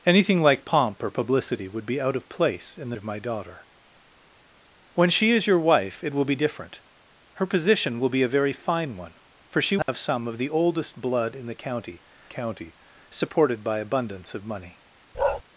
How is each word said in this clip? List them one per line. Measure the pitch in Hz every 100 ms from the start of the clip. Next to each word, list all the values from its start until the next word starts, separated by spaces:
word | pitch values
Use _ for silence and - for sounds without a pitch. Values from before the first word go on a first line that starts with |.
Anything | - 185 240 185
like | 151 139
pomp | - 156 120 98
or | 110
publicity | - 113 131 - 110 95
would | 110
be | 107 135
out | 131
of | 131 -
place | - 160 90 -
in | - 131
the | 117
of |
my | 107 104
daughter. | 117 110 90 87 - _ _ - _ _ _ _ _ _ _ _ _ -
When | 175
she | - 214
is | 233 208
your | 180
wife | 160 143 95 -
it | 156 139
will | 139
be |
different. | 135 147 - 85 - _ _ _ _ _
Her | - 190
position | 185 160 220 139 117
will | 127
be | 131
a | 127 139
very | 139
fine | 131 - 165 156 98
one; | 85 - _ - _
for | 156
she | 139 196
have | - 127
some | - 127 117
of | 113
the | 135
oldest | 156 175 165 - -
blood | 127 123 113
in | 135
the | 117
county | 113 139 120 95 87 - - -
county, | - 117 98 82 - - - -
supported | - - - 147 113
by | 110 107
abundance | 107 135 117 95 90 110
of | 104
money. | 104 90 - _ - - 466 523 - -